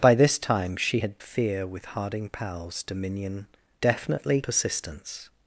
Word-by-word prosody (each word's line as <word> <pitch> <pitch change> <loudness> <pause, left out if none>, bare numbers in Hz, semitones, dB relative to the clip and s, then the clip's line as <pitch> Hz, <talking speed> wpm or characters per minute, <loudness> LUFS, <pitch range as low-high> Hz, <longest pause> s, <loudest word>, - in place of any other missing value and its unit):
By 125 -2 +11
this 145 +2 +7
time 90 -8 0
she 120 - +2
had 105 -2 -4
fear 100 -6 -2
with 95 -1 -11
Harding 105 0 -5
Powell's 85 -4 -7
dominion 95 +1 -6 0.3
definitely 140 0 +2
persistence. 120 -2 -1
100 Hz, 130 wpm, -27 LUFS, 95-115 Hz, 0.3 s, By